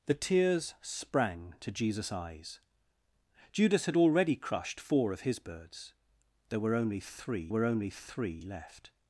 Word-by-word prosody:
The 145 - +5
tears 185 0 +3
sprang 90 - -2
to 120 - -8
Jesus' 110 0 -2
eyes. 85 -2 -9 0.9
Judas 205 -2 +4
had 170 -2 -1
already 170 +2 +6
crushed - - -5
four 130 -9 +2
of 95 - -10
his 125 -4 -1
birds. 85 -3 -14 0.6
There 110 - -2
were 110 +1 +1
only 110 -4 0
three 95 -1 -7
were 110 +1 +1
only 110 -4 0
three 95 -3 -7
left. 95 -1 -14
110 Hz, 145 wpm, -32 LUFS, 90-145 Hz, 0.9 s, already